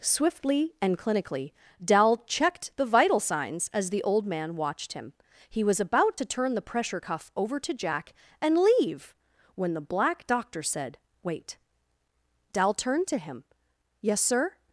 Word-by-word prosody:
Swiftly 310 Hz, -1 st, +2 dB
and 185 Hz, -2 st, +2 dB
clinically 165 Hz, -10 st, -3 dB, 0.3 s
Dal 215 Hz, +5 st, +6 dB
checked 345 Hz, +8 st, 0 dB
the 275 Hz, -, +1 dB
vital 235 Hz, -, +6 dB
signs 155 Hz, -2 st, -2 dB
as 200 Hz, -3 st, -1 dB
the 205 Hz, +1 st, -2 dB
old 205 Hz, +2 st, +1 dB
man 165 Hz, -3 st, -5 dB
watched 150 Hz, -1 st, -5 dB
him. -, -, -12 dB, 0.4 s
He 225 Hz, -, -3 dB
was 205 Hz, -1 st, +3 dB
about 375 Hz, -, +3 dB
to 270 Hz, -, -3 dB
turn 255 Hz, +1 st, -1 dB
the 210 Hz, -, -2 dB
pressure 230 Hz, -6 st, -4 dB
cuff 165 Hz, -2 st, -8 dB
over 250 Hz, +9 st, -2 dB
to 335 Hz, -, -4 dB
Jack 255 Hz, -, -4 dB, 0.3 s
and 325 Hz, +5 st, +4 dB
leave 465 Hz, +3 st, +3 dB, 0.4 s
when 180 Hz, -3 st, -2 dB
the 160 Hz, -, -5 dB
Black 200 Hz, -, -1 dB
Doctor 235 Hz, -10 st, -2 dB
said, -, -, -3 dB, 0.2 s
"Wait." -, -, -7 dB, 0.9 s
Dal 195 Hz, +3 st, +3 dB
turned 265 Hz, -, 0 dB
to 300 Hz, -6 st, -1 dB
him. 135 Hz, -, -13 dB, 0.6 s
"Yes, 210 Hz, -2 st, +1 dB
sir?" 255 Hz, +10 st, +2 dB
215 Hz, 160 wpm, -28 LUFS, 180-280 Hz, 0.9 s, Dal